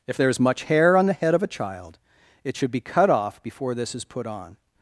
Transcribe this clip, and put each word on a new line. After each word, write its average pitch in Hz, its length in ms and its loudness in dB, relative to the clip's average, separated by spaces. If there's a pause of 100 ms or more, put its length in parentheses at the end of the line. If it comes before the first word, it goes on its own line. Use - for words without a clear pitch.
If 127 100 -6
there 131 140 2
is 120 100 0
much 127 240 2
hair 160 340 4
on 190 80 4
the 196 80 0
head 160 220 0
of 175 80 0
a 196 40 -6
child, 90 520 -10 (440)
it 131 140 -8
should 131 140 -2
be 123 100 -4
cut 185 300 2
off 104 320 0
before 123 320 -8
this 120 200 -6
is 120 100 -10
put 120 220 -12
on. 92 300 -14 (260)